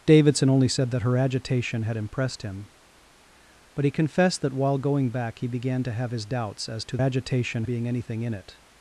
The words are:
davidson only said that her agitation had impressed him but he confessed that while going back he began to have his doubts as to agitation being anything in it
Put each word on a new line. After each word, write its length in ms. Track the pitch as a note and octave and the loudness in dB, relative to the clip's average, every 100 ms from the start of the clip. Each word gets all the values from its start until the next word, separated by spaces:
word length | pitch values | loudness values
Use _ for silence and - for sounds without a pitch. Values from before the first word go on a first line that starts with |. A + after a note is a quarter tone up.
davidson 440 | - D#3 D3 C3+ C3+ | 8 8 8 4 4
only 180 | C3+ B2+ | 6 4
said 240 | - B2+ | 2 0
that 120 | B2 | 0
her 140 | A#2 B2 | 0 2
agitation 680 | C3+ B2+ - B2+ A2+ A#2+ | 2 0 -2 -2 -2 -4
had 140 | A2 A2+ | -2 -4
impressed 440 | G#2 - C3 - | -4 -4 -4 -4
him 280 | G#2+ F#2+ G#2 - - - - _ - - - - - | -10 -10 -14 -20 -20 -20 -20 _ -20 -20 -20 -20 -12
but 100 | - | -2
he 60 | C#3+ | -2
confessed 500 | - D#3+ - F3+ - | 0 -2 2 2 2
that 120 | C#3+ | -4
while 260 | C3 C#3 C#3 | 0 0 0
going 320 | C#3 C#3+ C3 | 0 0 0
back 280 | B2 A#2 - | -2 -6 -6
he 80 | B2 | -6
began 360 | B2 B2+ B2+ | -4 -2 -2
to 100 | B2 | -2
have 160 | A2 B2 | -4 -4
his 160 | A#2+ | -6
doubts 420 | G#2 B2+ G#2+ - - | -4 -6 -6 -8 -10
as 160 | A2+ | -10
to 120 | - A#2+ | -6 0
agitation 640 | C3+ C3 - B2+ A#2 A#2+ | 0 0 -2 -2 -2 -4
being 260 | A2+ A#2+ A#2+ | -4 -2 -2
anything 340 | A#2+ A2 A2+ | -4 -4 -6
in 120 | A#2+ | -4
it 260 | G#2 - - - - | -6 -10 -20 -20 -20